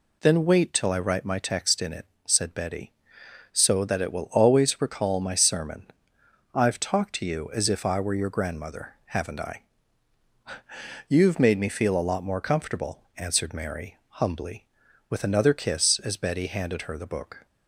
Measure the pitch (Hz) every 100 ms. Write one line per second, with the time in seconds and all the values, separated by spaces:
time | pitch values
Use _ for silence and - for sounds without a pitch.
0 | _ _ 156 165 160 180 170 - 101 92
1 | 95 92 101 95 - 92 - - 85 78
2 | - _ - - 82 - 85 80 - _
3 | _ - - - - - - 190 196 95
4 | 92 87 - - 113 135 135 - 135 -
5 | 101 95 92 92 - 87 76 - - _
6 | _ _ _ _ _ - 120 - - 196
7 | 202 - 90 80 76 107 104 98 - 95
8 | 98 98 98 101 92 80 78 - - _
9 | _ - 82 78 - - _ _ _ _
10 | _ _ _ _ - - _ - - -
11 | - 143 190 160 120 98 101 - 107 92
12 | 87 92 92 92 - 151 - 85 80 80
13 | _ - 90 - 82 82 78 78 95 _
14 | _ - 110 80 80 - _ _ _ _
15 | _ 107 101 104 107 107 - 80 - -
16 | 107 98 92 90 90 101 87 90 - 78
17 | - 78 - - _ _